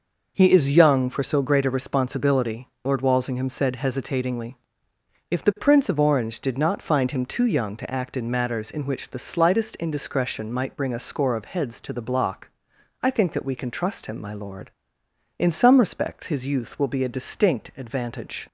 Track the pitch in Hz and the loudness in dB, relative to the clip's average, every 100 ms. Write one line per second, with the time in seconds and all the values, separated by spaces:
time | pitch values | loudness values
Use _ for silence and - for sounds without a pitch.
0 | _ _ _ - 185 180 139 147 160 135 | _ _ _ 4 8 8 6 6 6 6
1 | 127 - 135 143 131 139 135 127 - 139 | 0 -2 0 0 2 2 2 -2 -2 0
2 | 127 131 143 139 117 113 123 _ 139 135 | 0 0 2 2 0 -6 -12 _ -4 0
3 | 131 127 127 127 131 - 131 120 135 127 | 2 2 0 -4 -4 0 -2 0 -2 -2
4 | - 131 127 123 117 - _ _ _ _ | -4 -4 -2 -4 -8 -12 _ _ _ _
5 | _ _ _ 175 - - - 294 - 143 | _ _ _ 0 0 2 4 4 4 2
6 | 147 143 113 - 135 120 156 202 - 147 | 4 2 0 -2 -4 0 0 -2 0 2
7 | 151 143 127 - 240 151 107 110 - 131 | 2 -2 -4 0 0 2 -2 -6 -6 -6
8 | 127 131 117 123 123 113 107 - 135 135 | -4 -6 -2 -2 -2 -4 -4 -6 -4 -6
9 | - 123 - - 170 196 214 - 165 147 | -6 -10 -8 2 2 2 -2 -6 -4 -4
10 | - 139 123 - 110 123 131 - 135 120 | -2 -2 -2 -4 -4 -4 -4 -4 -4 -4
11 | - - 135 113 - 185 131 - - 120 | -6 -2 0 0 -4 -4 -4 -6 -8 -8
12 | 113 127 101 - - _ _ _ _ _ | -2 0 -2 -4 -18 _ _ _ _ _
13 | 262 247 185 - 135 131 127 - 185 - | -2 2 0 0 -4 -4 -6 -4 -4 -4
14 | - 113 104 104 101 95 - _ _ _ | -8 -8 -8 -8 -8 -10 -12 _ _ _
15 | _ _ _ _ 175 160 240 269 214 - | _ _ _ _ 0 4 6 6 4 -2
16 | - - - 139 131 139 117 - 139 135 | -6 -6 -4 -4 -2 -2 -4 -4 -2 0
17 | 127 123 - - 196 123 - - 120 131 | -2 -4 -8 2 2 2 -6 -14 -6 -4
18 | 120 120 113 - - | -4 -6 -10 -12 -12